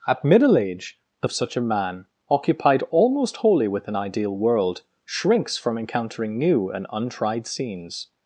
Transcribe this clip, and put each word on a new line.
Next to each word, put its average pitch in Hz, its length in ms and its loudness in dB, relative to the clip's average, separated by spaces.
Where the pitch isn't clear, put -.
At 131 180 0
middle 214 320 6
age, 95 400 -4
the 127 80 -2
of 127 100 -2
such - 240 -4
a 123 40 0
man, 95 440 -2
occupied 139 640 2
almost 254 460 2
wholly 170 300 4
with 101 200 -2
an 107 80 -6
ideal 101 420 -2
world, 104 460 2
shrinks - 520 0
from 113 220 -2
encountering 113 580 -4
new 127 320 2
and 98 220 -6
untried 113 560 -4
scenes. 92 640 -8